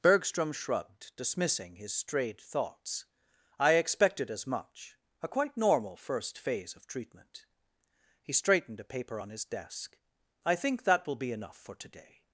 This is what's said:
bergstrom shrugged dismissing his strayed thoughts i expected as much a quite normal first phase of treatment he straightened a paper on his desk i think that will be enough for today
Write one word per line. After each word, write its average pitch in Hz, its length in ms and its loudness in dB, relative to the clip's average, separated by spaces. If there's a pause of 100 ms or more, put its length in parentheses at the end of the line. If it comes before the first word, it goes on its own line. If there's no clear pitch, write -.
bergstrom 175 500 4
shrugged - 640 -6
dismissing 123 600 -2
his 104 180 -10
strayed 123 480 -2
thoughts - 640 -6 (540)
i 147 140 6
expected 165 580 4
as 107 160 -6
much - 500 -8 (240)
a 165 60 -6
quite 285 280 -2
normal 139 400 4
first - 440 -6
phase 104 360 -4
of - 120 -20
treatment - 580 -12 (800)
he 139 100 -6
straightened 160 460 2
a 107 40 -14
paper 123 360 -8
on 101 120 -8
his 107 140 -8
desk - 540 -10 (480)
i 175 100 4
think 262 280 -2
that 180 220 4
will 143 100 -2
be 120 160 -4
enough 107 260 -8
for - 180 -14
today - 580 -18